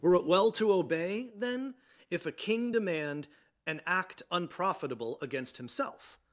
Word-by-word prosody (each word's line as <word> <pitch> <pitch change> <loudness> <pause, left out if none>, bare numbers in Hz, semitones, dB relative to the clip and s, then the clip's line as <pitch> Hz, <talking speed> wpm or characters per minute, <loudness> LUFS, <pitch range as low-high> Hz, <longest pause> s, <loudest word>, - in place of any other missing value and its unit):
Were 175 +4 +7
it 180 - +4
well 190 +7 +7
to 220 -2 +5
obey 185 +7 0
then, 250 +4 -3 0.3
if 170 -1 -3
a 155 - -2
king 230 +6 -1
demand 155 -10 -1 0.4
An 155 -1 -2
act 185 +1 0
unprofitable, 170 -9 -2
against 130 -2 -4
himself? 120 -1 -3
175 Hz, 140 wpm, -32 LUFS, 150-215 Hz, 0.4 s, Were